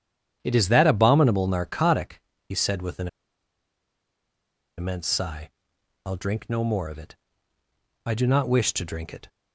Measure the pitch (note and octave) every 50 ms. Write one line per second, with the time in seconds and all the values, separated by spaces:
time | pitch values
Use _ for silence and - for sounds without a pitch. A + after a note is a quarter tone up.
0 | _ _ _ _ _ _ _ _ _ C3 A#2+ A#2+ G2 F2+ A#2 C3+ E3 E3 C3+ G2
1 | A2+ A#2 C3+ D#3 D3+ B2 G2+ G2 F#2 F#2+ F#2 F2+ F2 - - - D#3 F3 D#3 G2
2 | F2+ _ - _ _ _ _ _ _ _ G2 - - - G2+ F2+ F2+ F2 - -
3 | F#2 F2+ _ _ _ _ _ _ _ _ _ _ _ _ _ _ _ _ _ _
4 | _ _ _ _ _ _ _ _ _ _ _ _ _ _ _ - F2 F#2 F#2 F2+
5 | E2+ - - - - D#2+ D#2 D2+ D2+ - _ _ _ _ _ _ _ _ _ _
6 | _ F#2 F#2+ F2+ - G2 G#2 A2 - - A#2+ A#2 A#2 A#2 A2 G2 E2 D#2 D#2 D2+
7 | D#2 _ - _ _ _ _ _ _ _ _ _ _ _ _ _ _ _ _ _
8 | _ A#2 A2+ A2 B2 B2 C3 C#3+ C3+ B2 B2 B2+ A2+ - - - F#2 D#2+ E2 E2
9 | E2 - - - - - _ _ _ _